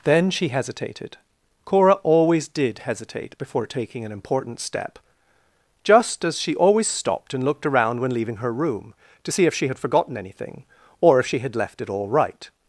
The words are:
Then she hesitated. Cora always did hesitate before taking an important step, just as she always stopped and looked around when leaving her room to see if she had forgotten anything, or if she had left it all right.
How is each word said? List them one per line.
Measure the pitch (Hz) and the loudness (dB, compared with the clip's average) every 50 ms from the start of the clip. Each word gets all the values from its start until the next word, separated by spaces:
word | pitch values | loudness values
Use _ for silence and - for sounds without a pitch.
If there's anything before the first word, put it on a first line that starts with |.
| _ | _
Then | 151 147 165 180 190 | 4 2 4 2 0
she | 180 - - | -2 -2 -4
hesitated. | 135 123 139 120 - 123 - 127 - - - - - - _ _ _ _ _ _ _ _ _ _ | -2 -2 -4 -6 -6 -8 -10 -10 -10 -10 -12 -14 -16 -16 _ _ _ _ _ _ _ _ _ _
Cora | - 196 196 185 185 196 196 - | 0 2 4 6 6 4 4 4
always | 160 156 165 165 165 170 160 143 | 4 4 6 6 4 2 0 -2
did | - _ 160 139 117 107 - | -6 _ -2 -2 -2 -2 -6
hesitate | - 127 117 - 110 - - 107 110 110 - | -6 -6 -6 -6 -8 -12 -10 -10 -10 -12 -12
before | _ 139 - - 131 110 | _ -14 -6 -4 -4 -4
taking | - - 135 113 - - 123 113 | -4 -6 -6 -6 -6 -8 -12 -10
an | 107 | -10
important | 107 101 - - 135 131 131 120 117 - | -12 -14 -6 -4 -4 -4 -4 -6 -12 -12
step, | - - - - 98 - _ - _ _ _ _ _ _ _ _ _ _ _ _ _ _ _ _ _ | -12 -8 -8 -8 -8 -8 _ -18 _ _ _ _ _ _ _ _ _ _ _ _ _ _ _ _ _
just | - 208 226 - - - - - | 6 6 6 6 2 -6 -4 -4
as | 170 151 - | -4 -4 -4
she | - 160 151 | -4 -4 0
always | - 170 196 208 220 220 | 4 4 4 4 4 0
stopped | - - - - 120 90 - _ _ - | -2 -4 -4 -4 -4 -4 -4 _ _ -6
and | 131 127 | -2 -2
looked | 139 147 - - | -2 -2 -2 -4
around | 147 135 123 113 113 120 120 | 2 2 2 2 2 0 -2
when | 127 131 123 | -4 -2 -2
leaving | 117 113 110 117 | -2 -4 -4 -6
her | 98 120 123 113 | -6 -6 -6 -4
room | 123 160 160 117 98 - - - _ _ _ _ _ _ | -2 -4 -4 -4 -6 -10 -16 -20 _ _ _ _ _ _
to | - | -6
see | - - 180 | 0 2 2
if | 156 - | 2 2
she | - 160 | 0 -4
had | 131 131 | -4 -4
forgotten | - - 131 151 156 170 - 131 | -6 -4 0 2 0 0 0 -8
anything, | 107 92 95 - - - - - - - _ _ _ _ _ _ _ | -10 -10 -12 -12 -14 -14 -14 -14 -18 -20 _ _ _ _ _ _ _
or | - 170 135 127 | 6 6 6 6
if | 123 | 4
she | - - 127 | 0 -4 -4
had | 120 135 107 | -4 -4 -4
left | 113 104 - - - | -4 -6 -6 -6 -12
it | 117 110 | -8 -6
all | 98 101 101 | -4 -6 -4
right. | 101 117 156 123 87 - _ - - _ _ _ | 0 0 0 0 0 -4 _ -20 -20 _ _ _